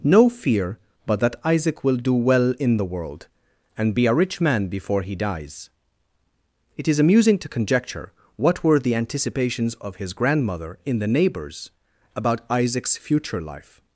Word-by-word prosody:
"No 215 - +8
fear 115 - -2 0.3
but 105 -2 0
that 120 +1 +1
Isaac 160 -1 0
will 135 -1 +2
do 130 +1 0
well 125 +1 +3
in 120 -5 +2
the 100 - -2
world, 90 -2 -9 0.5
and 110 0 0
be 120 +2 +2
a 115 - +4
rich 180 +3 +1
man 130 - +1
before 100 +2 -3
he 95 +1 -8
dies." 80 -7 -7 1.1
It - - -8
is 150 -1 +2
amusing 210 +7 +6
to 145 - -11
conjecture 115 -7 -3 0.2
what 180 - +1
were 155 -2 +5
the 125 -3 -1
anticipations 120 -1 -2
of 100 -4 -12
his 95 -2 -7
grandmother 105 - -2
in 130 -5 -1
the 105 - -3
neighbors, 130 - -1 0.5
about 115 0 -2
Isaac's 125 +1 0
future 150 - -2
life. 75 -2 -15
120 Hz, 165 wpm, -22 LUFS, 100-150 Hz, 1.1 s, No